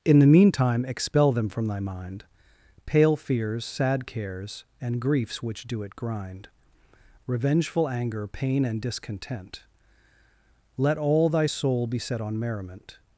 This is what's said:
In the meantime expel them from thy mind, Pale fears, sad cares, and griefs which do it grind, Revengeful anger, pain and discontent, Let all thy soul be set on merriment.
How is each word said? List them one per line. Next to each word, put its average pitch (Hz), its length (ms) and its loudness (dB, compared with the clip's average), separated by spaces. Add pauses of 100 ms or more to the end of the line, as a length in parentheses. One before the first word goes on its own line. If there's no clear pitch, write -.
In 151 140 8
the 143 80 10
meantime 139 580 6
expel 139 480 0
them 117 160 0
from 113 200 -4
thy 101 120 -4
mind, 95 440 -8 (640)
Pale 156 300 4
fears, 113 460 -2
sad 131 440 -2
cares, 98 580 -10 (160)
and 120 180 -4
griefs 127 440 -2
which 113 220 -8
do 113 180 -6
it 98 120 -12
grind, 98 520 -8 (800)
Revengeful 147 600 0
anger, 120 380 -4
pain 131 400 -2
and 110 160 -4
discontent, 107 800 -10 (1120)
Let 143 220 0
all 156 320 2
thy 156 160 2
soul 131 420 0
be 120 140 -4
set 113 220 -6
on 110 180 -4
merriment. 101 600 -8 (200)